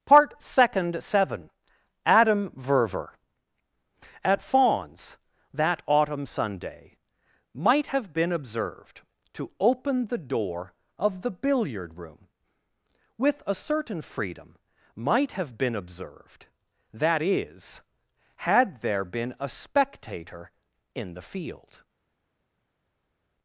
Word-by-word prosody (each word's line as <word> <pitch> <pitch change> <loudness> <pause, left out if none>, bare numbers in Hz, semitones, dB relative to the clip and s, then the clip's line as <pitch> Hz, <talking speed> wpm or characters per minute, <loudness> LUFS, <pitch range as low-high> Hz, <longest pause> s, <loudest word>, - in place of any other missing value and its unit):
PART 295 +1 +8
SECOND 190 -9 +3
seven 200 -4 0 0.5
Adam 215 -4 +6
Verver, 130 -5 0 1.1
at 195 +1 +4
Fawns, 230 - +1 0.3
that 155 +2 +1
autumn 150 -1 +2
Sunday, 100 -6 -6 0.6
might 245 - +3
have 260 - -2
been 165 +2 +1
observed 125 -9 -6 0.3
to - - -8
open 255 +3 +2
the 240 +3 -3
door 95 - -4 0.3
of 195 -2 0
the 245 - -2
billiard 150 - -2
room 80 -4 -15 0.9
with 285 +3 +1
a 200 - 0
certain 235 - -3
freedom 95 - -8 0.4
might 240 - +1
have 145 - -6
been 125 -3 0
observed, 95 -3 -11 0.5
that 160 +7 +2
is, 190 +5 -3 0.5
had 200 - +3
there 100 -2 -1
been 120 +7 -5
a 140 - -3
spectator 95 - -3 0.4
in 90 - -7
the 90 - -12
field. 185 - -11
165 Hz, 100 wpm, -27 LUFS, -, 1.1 s, PART